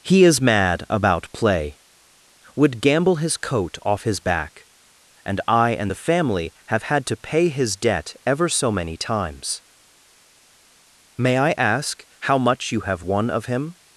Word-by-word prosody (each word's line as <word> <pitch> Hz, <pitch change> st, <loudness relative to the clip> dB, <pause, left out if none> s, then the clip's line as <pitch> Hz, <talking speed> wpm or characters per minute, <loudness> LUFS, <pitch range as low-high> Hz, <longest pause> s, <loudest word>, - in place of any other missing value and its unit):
He 185 Hz, +1 st, +6 dB
is 165 Hz, -7 st, +7 dB
mad 100 Hz, -9 st, +3 dB
about -, -, +1 dB
play 80 Hz, -9 st, -1 dB, 0.8 s
would 135 Hz, -5 st, +2 dB
gamble 165 Hz, +6 st, +4 dB
his 155 Hz, -4 st, 0 dB
coat -, -, -4 dB
off 105 Hz, -1 st, -1 dB
his 105 Hz, -5 st, -1 dB
back -, -, -4 dB, 0.6 s
and 100 Hz, 0 st, -4 dB
I 115 Hz, 0 st, +4 dB
and 100 Hz, -3 st, -3 dB
the 95 Hz, -, -5 dB
family 100 Hz, -, -1 dB
have 110 Hz, 0 st, -1 dB
had 145 Hz, -3 st, 0 dB
to 110 Hz, -, -2 dB
pay 160 Hz, +6 st, +1 dB
his 130 Hz, -, -1 dB
debt 95 Hz, -, -2 dB
ever 140 Hz, +8 st, +2 dB
so 135 Hz, -6 st, +2 dB
many 85 Hz, -5 st, -5 dB
times. 90 Hz, -, -4 dB, 1.6 s
May 125 Hz, +1 st, +2 dB
I 140 Hz, +5 st, +3 dB
ask 150 Hz, -, 0 dB, 0.2 s
how 135 Hz, 0 st, +2 dB
much 125 Hz, 0 st, 0 dB
you 110 Hz, -3 st, -2 dB
have 95 Hz, -3 st, -4 dB
won 100 Hz, +6 st, -1 dB
of 110 Hz, -1 st, -3 dB
him?" 140 Hz, +8 st, -5 dB
120 Hz, 160 wpm, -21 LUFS, 100-145 Hz, 1.6 s, is